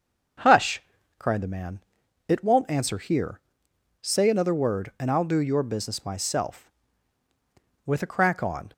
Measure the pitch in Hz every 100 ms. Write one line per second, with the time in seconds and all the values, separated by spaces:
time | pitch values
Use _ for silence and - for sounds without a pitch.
0 | _ _ _ - 254 220 - - _ _
1 | _ _ - 107 95 95 90 98 _ _
2 | _ _ - 185 202 247 247 147 123 101
3 | - 160 80 - _ _ _ _ _ _
4 | - - 202 214 180 165 127 98 95 _
5 | 127 143 170 160 143 143 127 110 107 104
6 | 98 95 - 143 - - _ _ _ _
7 | _ _ _ _ _ _ _ _ - 147
8 | 180 - 185 180 104 76 -